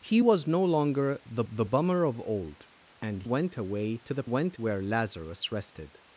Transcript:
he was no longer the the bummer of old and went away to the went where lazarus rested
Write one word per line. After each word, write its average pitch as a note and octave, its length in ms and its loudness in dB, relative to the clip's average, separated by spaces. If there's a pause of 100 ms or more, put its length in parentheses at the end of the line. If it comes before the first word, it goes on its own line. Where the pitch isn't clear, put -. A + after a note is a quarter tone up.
he A3 180 4
was A3 300 6
no E3+ 160 2
longer D3 640 2
the A#2 200 -2
the A2+ 160 -2
bummer E3 420 2
of A#2+ 140 -2
old F#2 500 -6 (320)
and G2+ 220 -4
went C#3 340 -2
away G#2 420 -2
to - 140 -10
the C3 120 -4
went C#3+ 340 0
where G#2 240 0
lazarus G2 680 -2
rested D#2+ 500 -8 (160)